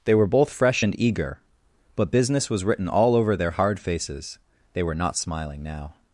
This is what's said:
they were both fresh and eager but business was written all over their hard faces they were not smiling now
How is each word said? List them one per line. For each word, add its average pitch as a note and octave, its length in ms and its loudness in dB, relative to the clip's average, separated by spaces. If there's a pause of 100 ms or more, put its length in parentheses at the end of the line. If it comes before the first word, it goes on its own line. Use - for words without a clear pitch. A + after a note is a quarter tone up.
they A2 100 6
were G#2+ 120 6
both C3 240 4
fresh B2+ 340 0
and G2+ 180 0
eager E2+ 420 -2 (540)
but G2+ 180 -2
business B2+ 380 0
was F#2+ 160 -2
written F#2+ 240 0
all A#2 260 4
over A2 200 2
their E2+ 160 0
hard F#2+ 280 0
faces - 600 -6 (340)
they F#2 100 -2
were D#2+ 120 -2
not E2+ 220 -2
smiling D2+ 460 -6
now D2+ 320 -10 (180)